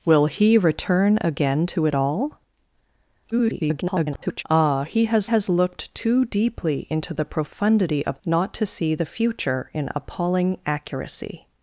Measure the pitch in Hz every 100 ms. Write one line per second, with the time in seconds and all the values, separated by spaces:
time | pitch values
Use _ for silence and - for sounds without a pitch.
0 | - 156 151 - 214 226 175 160 - 180
1 | 202 214 170 147 139 139 175 - 156 139
2 | 139 160 294 - _ _ _ _ _ _
3 | _ _ _ 233 226 - 151 151 180 180
4 | 147 143 - - - 160 151 135 143 226
5 | 226 220 202 226 196 175 180 - - -
6 | 226 247 247 196 233 - 165 139 - 156
7 | - 147 151 - 151 - 208 220 170 147
8 | - 139 - 165 190 - 208 - 160 156
9 | 160 - 226 220 - 127 - 160 143 -
10 | - - 175 185 180 190 - 147 - 131
11 | - - - - _ _